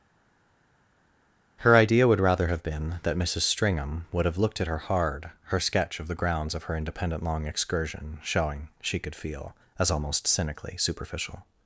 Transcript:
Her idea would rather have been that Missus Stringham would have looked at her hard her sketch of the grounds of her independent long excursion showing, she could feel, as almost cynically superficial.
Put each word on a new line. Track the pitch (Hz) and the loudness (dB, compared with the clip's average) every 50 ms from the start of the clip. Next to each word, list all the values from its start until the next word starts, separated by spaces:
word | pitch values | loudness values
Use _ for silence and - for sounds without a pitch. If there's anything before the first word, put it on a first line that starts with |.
| _ _ _ _ _ _ _ _ _ _ _ _ _ _ _ _ _ _ _ _ _ _ _ _ _ _ _ _ _ _ _ - | _ _ _ _ _ _ _ _ _ _ _ _ _ _ _ _ _ _ _ _ _ _ _ _ _ _ _ _ _ _ _ 2
Her | - 117 117 | 6 8 10
idea | 113 110 107 113 117 127 | 10 8 8 6 6 6
would | 120 110 98 | 6 6 6
rather | 95 92 90 87 90 | 6 4 4 4 2
have | 85 87 82 - | 0 0 -2 -2
been | 80 76 76 78 80 87 87 - | -6 -4 -4 -4 -4 -4 -2 -2
that | 85 76 | -2 0
Missus | 87 90 - - - - | 0 -2 -2 0 0 0
Stringham | - - - 110 104 92 78 69 71 76 85 82 - - | 0 0 2 2 2 2 0 -2 -4 -6 -6 -6 -4 -2
would | 87 82 | 0 0
have | 85 80 | 0 2
looked | 90 107 107 - - | 2 0 0 0 -4
at | 92 | -4
her | 82 80 | -2 -2
hard | 80 - - 98 90 85 76 69 71 80 82 - _ _ | -4 -2 -2 0 2 2 0 -2 -6 -12 -14 -18 _ _
her | - 95 92 | -4 -2 -2
sketch | - - - 98 85 - - - | -2 0 0 0 0 0 -6 -10
of | 82 | -8
the | 80 87 | -8 -4
grounds | - 87 87 85 78 78 78 - | -2 0 0 0 -2 -2 -4 -6
of | 80 - | -6 -6
her | - 82 | -4 -4
independent | 80 78 78 - - 92 87 82 78 82 | -4 -4 -6 -6 -4 -4 -4 -2 -2 -2
long | 82 80 78 78 | -4 -2 -2 -4
excursion | 76 - - - - 90 82 80 78 - - - 76 78 76 | -4 -4 -6 -4 -2 -2 -2 -2 -4 -8 -10 -10 -12 -12 -10
showing, | - - - 90 80 76 73 71 76 - _ _ | -8 -2 -2 0 0 0 -4 -8 -12 -14 _ _
she | - - - 85 | -8 -6 -6 -4
could | - 76 - | -6 -8 -12
feel, | - - 80 76 - - - - _ _ _ _ - | -8 -10 -8 -8 -8 -12 -14 -16 _ _ _ _ 0
as | 92 - | 2 2
almost | 87 76 73 73 73 - - | 2 0 -2 -2 -4 -2 0
cynically | - - - 85 76 76 - - - - | 0 0 2 0 -4 -4 -8 -12 -12 -6
superficial. | 87 - - 80 - 78 - - 87 - - - 87 - _ _ _ _ | -4 -4 -4 -4 -6 -10 -10 -8 -8 -8 -10 -10 -16 -18 _ _ _ _